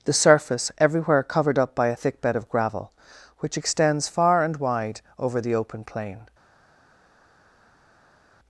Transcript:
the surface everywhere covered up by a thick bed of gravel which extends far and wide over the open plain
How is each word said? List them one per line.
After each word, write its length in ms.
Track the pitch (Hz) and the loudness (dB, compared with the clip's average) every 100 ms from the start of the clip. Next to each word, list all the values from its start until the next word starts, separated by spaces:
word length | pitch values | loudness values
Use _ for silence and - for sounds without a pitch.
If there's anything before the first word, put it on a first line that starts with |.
the 80 | - | -2
surface 580 | 143 165 151 - 120 - - | 2 6 6 4 -6 -6 2
everywhere 420 | 151 165 160 147 | 2 2 2 0
covered 380 | 131 160 147 135 | 2 0 2 2
up 160 | 127 | 0
by 120 | - 120 | 0 0
a 80 | |
thick 280 | 120 143 - | 0 -4 -2
bed 160 | 131 | -2
of 140 | 113 113 | -2 -2
gravel 420 | 120 110 107 - _ - - - _ | -2 -2 -6 -12 _ -20 -20 -20 _
which 180 | 156 160 | -8 -6
extends 500 | - - 156 147 - | -6 0 2 2 -4
far 360 | - 170 175 | 0 2 4
and 140 | 160 151 | 0 -2
wide 440 | 131 117 110 107 _ - | -2 -2 -4 -8 _ -6
over 220 | 127 120 | -4 -2
the 140 | 117 | -2
open 300 | 113 110 110 | -2 -2 -12
plain 440 | 107 113 107 110 113 _ _ _ _ _ _ _ _ _ _ _ _ _ _ _ _ _ _ _ _ _ | -10 -10 -10 -14 -20 _ _ _ _ _ _ _ _ _ _ _ _ _ _ _ _ _ _ _ _ _